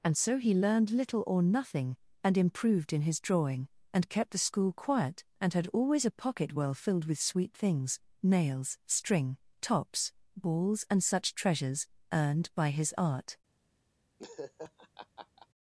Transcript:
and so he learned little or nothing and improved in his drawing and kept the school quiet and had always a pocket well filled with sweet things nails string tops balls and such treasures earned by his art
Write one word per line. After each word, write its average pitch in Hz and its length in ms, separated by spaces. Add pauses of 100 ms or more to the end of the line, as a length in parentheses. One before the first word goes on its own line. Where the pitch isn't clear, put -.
and 160 140
so 240 200
he 233 160
learned 208 360
little 240 380
or 185 160
nothing 175 520 (280)
and 190 140
improved 185 540
in 151 100
his 156 180
drawing 139 480 (260)
and 180 160
kept - 220
the 196 60
school 190 360
quiet 196 500 (160)
and 185 140
had 175 140
always 262 380
a 220 60
pocket 160 420
well 143 200
filled 175 320
with 156 140
sweet - 340
things 147 460 (240)
nails 151 640
string 135 500 (240)
tops - 500 (240)
balls 185 540
and 196 140
such - 320
treasures 143 520 (240)
earned 156 440
by 151 160
his 151 260
art 151 400 (2250)